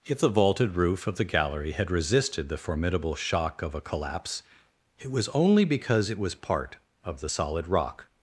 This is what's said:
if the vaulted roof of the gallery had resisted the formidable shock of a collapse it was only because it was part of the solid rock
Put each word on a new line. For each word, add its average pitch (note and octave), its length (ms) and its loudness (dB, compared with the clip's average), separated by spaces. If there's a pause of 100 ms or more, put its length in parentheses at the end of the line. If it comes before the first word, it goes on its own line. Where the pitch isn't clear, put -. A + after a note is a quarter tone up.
if C3+ 140 -2
the D3+ 100 4
vaulted G2+ 460 4
roof F2 300 2
of F#2+ 120 -4
the A2+ 60 0
gallery D2+ 500 0
had F2+ 180 -2
resisted F2 580 0
the D2+ 80 -4
formidable D#2+ 580 -2
shock D#2+ 460 -2
of D#2 140 -6
a D2+ 60 -6
collapse D2 600 -6 (560)
it C3 140 -12
was B2 180 -2
only G3+ 340 6
because B2 460 2
it A2 80 -6
was F#2+ 160 -4
part - 440 -4 (260)
of D2 180 -8
the D2+ 80 -6
solid D#2 400 -4
rock E2 420 -2 (140)